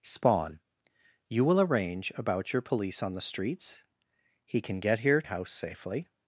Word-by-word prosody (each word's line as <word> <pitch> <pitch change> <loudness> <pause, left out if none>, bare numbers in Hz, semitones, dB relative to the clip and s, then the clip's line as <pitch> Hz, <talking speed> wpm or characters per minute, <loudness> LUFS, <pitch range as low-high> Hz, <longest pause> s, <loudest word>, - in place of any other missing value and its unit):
Spawn: 80 0 +3 0.7
"You 120 +3 +3
will 180 +5 +6
arrange 95 - 0
about 95 +1 -2
your 125 - +1
police 110 -7 -3
on 95 - -3
the 95 - -8
streets? - - -2 0.6
He - - -1
can 95 - -6
get 110 +2 +2
here 140 +4 +5
house 90 - -5
safely?" - - -3
105 Hz, 155 wpm, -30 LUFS, 95-130 Hz, 0.7 s, will